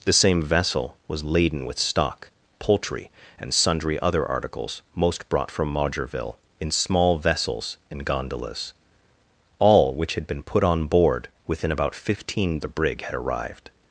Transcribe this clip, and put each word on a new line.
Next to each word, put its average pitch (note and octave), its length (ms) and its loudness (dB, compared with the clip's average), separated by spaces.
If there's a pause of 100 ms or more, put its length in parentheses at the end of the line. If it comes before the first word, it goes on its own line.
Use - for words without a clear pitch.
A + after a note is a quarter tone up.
The F#2+ 100 2
same F2+ 300 4
vessel D2+ 540 0 (100)
was D2+ 160 -6
laden D#2 420 2
with B1 120 -8
stock, - 520 -2 (300)
poultry, - 520 -2 (280)
and - 140 -8
sundry D#2+ 460 0
other E2+ 260 0
articles B1+ 560 -6 (140)
most G2+ 340 0
brought C#2+ 220 0
from D2+ 220 -2
Maugerville C#2 600 -4 (240)
in D#2 120 -4
small F2+ 460 2
vessels D2+ 600 -2 (120)
and C#2+ 160 -8
gondolas: C2 680 -6 (840)
all F2+ 360 8
which D#2+ 200 -2
had D#2+ 120 -4
been C#2+ 160 -6
put G2 220 2
on E2 220 4
board D2 420 4 (180)
within D#2+ 260 -2
about D2 220 0
fifteen F#2 680 -2
the C#2+ 100 -6
brig C#2 360 -2
had - 100 -8
arrived. B1 580 -6 (180)